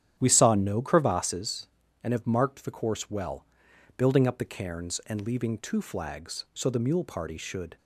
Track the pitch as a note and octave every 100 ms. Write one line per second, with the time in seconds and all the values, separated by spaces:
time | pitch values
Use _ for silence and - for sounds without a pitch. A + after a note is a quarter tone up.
0 | _ _ B2+ - B2 G#2 G2 G#2+ C3+ F3
1 | B2+ F2+ - F2+ G2+ - - _ _ _
2 | A2 A#2+ A#2+ A#2 C3+ - - - A2+ G#2
3 | - G#2 E2+ C2+ _ _ _ _ _ -
4 | C3 C3+ B2+ - A2 - F#2 E2+ F2 -
5 | - G#2+ G#2 B2 A#2 A2+ - A3 - F#2+
6 | D#2 C#2+ E2 - - - C3+ A#2+ A#2+ F3
7 | - - D#2+ E2 - G2 E2 -